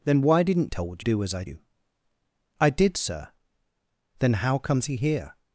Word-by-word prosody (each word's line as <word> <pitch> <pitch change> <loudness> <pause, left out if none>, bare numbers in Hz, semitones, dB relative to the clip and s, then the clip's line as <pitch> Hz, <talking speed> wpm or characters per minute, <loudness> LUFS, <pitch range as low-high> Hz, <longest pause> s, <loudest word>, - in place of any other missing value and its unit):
'Then 145 -2 +3
why 160 +5 +5
didn't 175 -4 0
told 90 0 -9
do 110 0 -1
as 95 -1 -4
I 90 - -6
you?' - - -14 1.0
'I 150 - +6
did, 190 -1 +2
sir.' - - -4 0.9
'Then 125 -3 +3
how 130 +6 0
comes 135 -2 -1
he 140 -3 -4
here? 150 +2 -2
140 Hz, 175 wpm, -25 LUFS, 110-155 Hz, 1.0 s, I